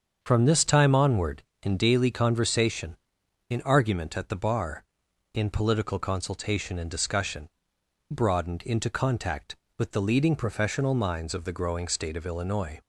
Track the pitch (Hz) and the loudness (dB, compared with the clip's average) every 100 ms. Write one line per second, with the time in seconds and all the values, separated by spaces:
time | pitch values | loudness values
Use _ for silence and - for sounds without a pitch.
0 | _ _ - 120 123 160 - 147 143 135 | _ _ 2 4 6 4 4 6 6 6
1 | 143 110 80 71 _ _ 98 95 113 123 | 4 2 0 -4 _ _ -4 2 4 4
2 | 123 - 117 117 110 - 113 - 82 85 | 2 2 0 2 0 2 0 -2 -10 -14
3 | _ _ _ _ _ 123 - 139 110 90 | _ _ _ _ _ -6 4 4 4 0
4 | 78 - - 95 107 117 82 78 _ _ | -2 -6 -6 -2 0 0 -4 -8 _ _
5 | _ _ _ 110 107 - 107 110 - 101 | _ _ _ -2 -2 0 2 0 0 -4
6 | - 95 - 95 - 104 - 87 85 82 | -2 -4 -4 -8 -4 -4 -4 -6 -6 -6
7 | - 101 98 85 76 _ _ _ _ _ | -2 -2 -2 -8 -14 _ _ _ _ _
8 | _ 143 110 90 82 85 - 113 117 - | _ 0 2 2 -2 -6 -2 -2 -2 0
9 | 135 120 92 76 - - _ - 117 110 | 0 0 -4 -6 -8 -20 _ -6 -4 -2
10 | 98 127 160 151 110 - 107 - 135 131 | 2 2 2 0 -4 -2 -2 0 0 0
11 | 98 82 80 95 85 87 87 85 87 - | 0 -2 -6 -6 -6 -4 -4 -2 -4 -4
12 | 80 82 87 85 90 104 80 76 | -4 -6 -6 -6 -4 -4 -4 -10